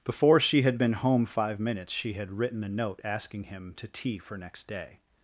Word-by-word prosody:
Before 155 +2 +6
she 145 -2 +5
had 130 -2 +2
been 120 -2 +3
home 125 0 +2
five 105 -1 -2
minutes 105 -5 -4
she 115 -3 -3
had 100 -1 -8
written 115 +1 -3
a 100 - -8
note 105 -1 -4
asking 105 -1 -6
him 95 -3 -14
to 115 - -11
tea 115 -1 -5
for 100 +3 -13
next 90 -1 -13
day. - - -11
110 Hz, 220 wpm, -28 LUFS, 100-120 Hz, -, Before